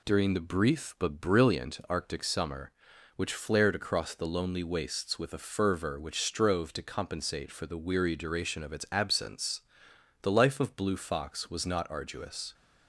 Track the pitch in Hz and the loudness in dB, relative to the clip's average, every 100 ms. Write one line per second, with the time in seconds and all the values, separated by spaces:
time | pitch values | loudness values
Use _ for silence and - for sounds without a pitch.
0 | - 101 98 90 85 90 113 156 - - | 4 4 4 0 0 2 4 2 -4 -4
1 | 85 73 85 107 127 73 62 - - 87 | -4 -2 4 6 6 4 -2 -10 -4 -4
2 | - 80 - - 80 69 67 _ - - | -2 -6 -2 -2 -2 -4 -10 _ -20 -20
3 | - - - - - 107 104 92 - 90 | -18 -6 -4 -4 2 6 6 2 -2 -2
4 | 80 - 82 87 92 90 85 85 73 - | -2 -6 -2 0 0 -2 -2 -2 -2 -6
5 | - - 82 80 - - 104 87 80 71 | -6 -6 -6 -8 -8 2 2 2 -2 -6
6 | 78 - - - 110 90 80 - - - | -6 -4 -4 2 4 4 -2 -8 -6 -4
7 | 92 82 - 78 69 - 80 82 82 92 | -4 -4 -4 -6 -8 -10 -8 -6 0 2
8 | 90 80 80 82 87 - 73 76 - 98 | 2 0 -2 -4 -4 -6 -8 -10 -2 -2
9 | 101 - 52 50 - - _ _ - - | 2 0 -2 -8 -6 -6 _ _ -20 -20
10 | _ _ 98 104 131 139 131 - 98 95 | _ _ 4 6 6 4 -2 0 -2 -2
11 | - 82 71 - - 85 90 87 82 76 | -2 -4 -4 -10 -8 -4 -2 -2 -2 -6
12 | 69 65 - - - - _ _ | -8 -10 -10 -10 -12 -14 _ _